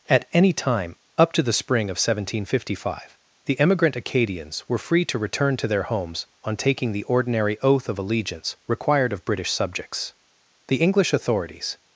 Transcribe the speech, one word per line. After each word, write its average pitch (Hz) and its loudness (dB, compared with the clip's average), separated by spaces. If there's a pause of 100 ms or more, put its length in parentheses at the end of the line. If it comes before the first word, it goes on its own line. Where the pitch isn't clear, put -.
At 135 4
any 180 6
time 95 -2 (220)
up 165 6
to 156 2
the 120 0
spring 110 0
of 92 -4
seventeen 107 -2
fifty - -2
five - -8 (280)
the 135 0
emigrant 165 4
Acadians 98 -2
were 123 0
free 170 2
to - -4
return 131 0
to - -2
their 101 2
homes 90 -4 (160)
on 107 -4
taking 131 0
the 104 -4
ordinary 117 0
oath 135 2
of 101 -4
allegiance 98 -4 (120)
required 127 0
of 95 -10
British 92 -2
subjects. - -6 (540)
The 135 0
English 185 2
authorities 92 -2 (180)